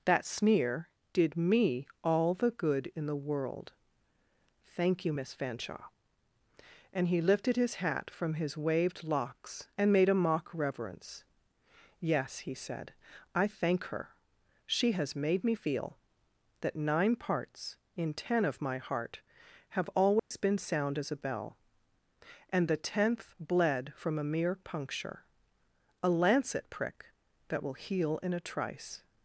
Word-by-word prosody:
That 180 -1 +5
sneer 175 - +3 0.2
did 165 -3 +3
me 175 - +4 0.2
all 165 +1 +4
the 240 +6 +2
good 150 - -1
in 155 -2 -4
the 150 0 -2
world. 145 -2 -4 0.9
Thank 180 +1 0
you, 165 - +1
Miss 135 -3 -5
Fanshawe!" 125 -4 -6 1.0
And 180 -2 +2
he 175 -1 +3
lifted 200 +7 +4
his 245 -2 +2
hat 180 -3 -2
from 165 -2 -3
his 155 -1 -3
waved 160 +3 +1
locks, 140 -5 -4
and 205 0 +5
made 190 -1 +7
a 195 - +7
mock 165 -3 +2
reverence. 125 - -5 0.8
"Yes," 150 -5 0
he 135 - -7
said, - - -9 0.4
"I 180 +3 +4
thank 180 -4 0
her. - - -8 0.5
She 240 -2 +3
has 150 -8 -2
made 155 +8 0
me 230 -1 +3
feel 155 - -3 0.6
that - - -3
nine 155 +9 +3
parts - - -5 0.2
in 165 -3 -2
ten 230 +8 +1
of 180 - -2
my 130 -2 -2
heart 130 -2 -5 0.5
have - - -1
always 200 +4 +4
been 200 0 +2
sound 145 -6 -1
as 150 +1 -3
a 150 - -3
bell, 135 -2 -6 0.9
and 180 -3 +3
the 160 - +3
tenth 215 +8 0
bled 150 -4 +2
from 160 -3 -2
a 150 0 -2
mere 170 +4 +1
puncture: 155 -7 -7 0.8
a 180 - +4
lancet 205 +10 +4
prick - - -7 0.4
that - - -2
will - - -5
heal 170 -6 -1
in 180 -1 -2
a 175 - -2
trice." - - -6
165 Hz, 145 wpm, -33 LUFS, 150-190 Hz, 1.0 s, made